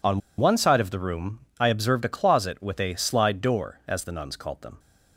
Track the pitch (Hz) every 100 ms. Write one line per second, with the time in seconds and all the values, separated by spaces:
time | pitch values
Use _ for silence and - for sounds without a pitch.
0 | 101 98 _ - 151 226 175 135 95 98
1 | 92 85 92 110 - _ 120 110 107 127
2 | 120 - 196 143 95 - 101 92 95 90
3 | - 123 107 98 123 113 80 - - 90
4 | - 85 69 - - 67 58 - _ _
5 | _